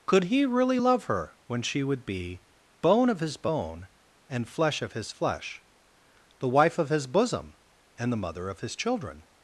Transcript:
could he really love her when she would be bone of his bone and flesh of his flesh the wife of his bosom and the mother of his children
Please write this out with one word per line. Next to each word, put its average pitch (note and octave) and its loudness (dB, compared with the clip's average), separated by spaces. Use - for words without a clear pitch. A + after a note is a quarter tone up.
could F#3+ 4
he C4 2
really B3+ 2
love B3 2
her F2+ -2
when A#2+ -2
she C#3 -2
would C3+ -2
be F2+ -6
bone A#3 6
of F#3 -2
his D#3 -4
bone F2+ -4
and A#2+ -4
flesh D#3 0
of A#2 -8
his A2 -8
flesh - -6
the C3+ -2
wife D3 4
of D3 -2
his D3+ 0
bosom B2+ 0
and A#2+ -2
the A2 -2
mother F2+ -6
of G2 -8
his - -8
children C3+ -6